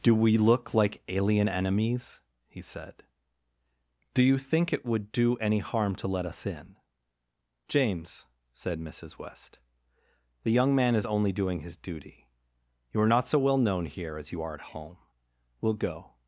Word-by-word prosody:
"Do 115 -1 +7
we 110 0 +5
look 115 +3 +4
like 105 -3 +2
alien 105 +3 +2
enemies." 105 +6 -1 0.3
he - - -13
said. - - -9 1.1
"Do 125 - +5
you 135 +1 +5
think 160 +6 0
it - - -1
would 110 -4 -2
do 120 +1 +3
any 110 -2 +1
harm 105 -2 -1
to - - -5
let 95 -1 -2
us 85 - -6
in." - - -7 0.9
"James," 100 - -1 0.3
said 85 +7 -5
Missus 80 0 -10
West, - - -13 0.8
"the - - +1
young 130 +4 +4
man 125 -3 +4
is 110 - 0
only 105 -2 +1
doing 95 -2 -1
his 85 +3 -11
duty. 80 -7 -12 0.6
You 105 - 0
are 110 +2 +5
not 120 +1 +3
so 150 - +3
well 135 -1 +3
known 95 -8 +1
here 80 0 -8
as 75 0 -10
you 85 - -5
are 80 -1 -5
at - - -15
home. 80 +2 -11 0.6
We'll 110 0 +1
go 105 - -6
105 Hz, 170 wpm, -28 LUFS, 90-120 Hz, 1.1 s, Do